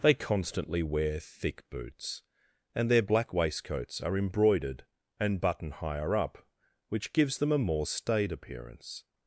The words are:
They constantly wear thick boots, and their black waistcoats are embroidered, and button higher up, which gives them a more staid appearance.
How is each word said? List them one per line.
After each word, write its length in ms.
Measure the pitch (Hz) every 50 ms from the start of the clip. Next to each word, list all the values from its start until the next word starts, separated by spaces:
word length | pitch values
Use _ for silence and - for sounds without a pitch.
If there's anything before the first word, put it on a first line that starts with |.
They 140 | - 151 143
constantly 640 | - - - 107 101 90 - - 92 78 - 82 85
wear 380 | 82 78 73 76 78 76 76 78
thick 500 | - - - - - 78 - - - _
boots, 540 | - 65 60 58 - _ - - - - _ _ _ _ _ _ _ _ _ _ _
and 160 | 120 120 117
their 140 | 120 117 107
black 320 | 98 107 113 117 -
waistcoats 680 | - 87 85 80 - - - - 76 65 62 - - -
are 160 | - 82 95
embroidered, 680 | 98 101 95 92 104 107 107 101 85 67 69 67 - - _ _ _ _ _ _ _
and 220 | 107 104 101 87
button 300 | 92 90 85 _ - 76
higher 440 | 71 - 85 78 73 73 76 82 101
up, 340 | 107 82 - - - _ _ _ _ _ _ _ _ _
which 240 | _ - 113 - -
gives 280 | - 156 151 139 - -
them 120 | 156 147
a 80 | 151 147
more 260 | 120 90 80 76 76
staid 480 | - - - _ - 113 107 104 90
appearance. 720 | 85 73 - - 64 60 58 58 55 - - - - - _ _ _ _ _